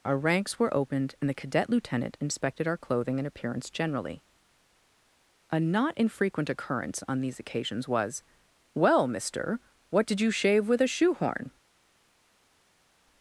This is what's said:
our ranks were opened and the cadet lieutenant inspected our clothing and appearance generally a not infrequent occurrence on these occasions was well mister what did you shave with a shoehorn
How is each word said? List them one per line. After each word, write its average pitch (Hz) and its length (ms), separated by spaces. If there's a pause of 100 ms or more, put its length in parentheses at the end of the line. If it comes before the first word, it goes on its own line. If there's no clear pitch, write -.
our 139 140
ranks 170 400
were 233 160
opened 135 460
and 143 100
the 135 40
cadet 151 360
lieutenant 180 520
inspected 147 460
our 165 100
clothing 127 420
and 143 80
appearance 123 420
generally 127 540 (1300)
a 160 80
not 202 380
infrequent 196 520
occurrence - 580
on 131 120
these 131 180
occasions 117 480
was 113 380 (500)
well 185 360
mister - 500 (300)
what 214 180
did 202 140
you 220 100
shave 208 380
with 240 120
a 262 60
shoehorn 262 640 (1700)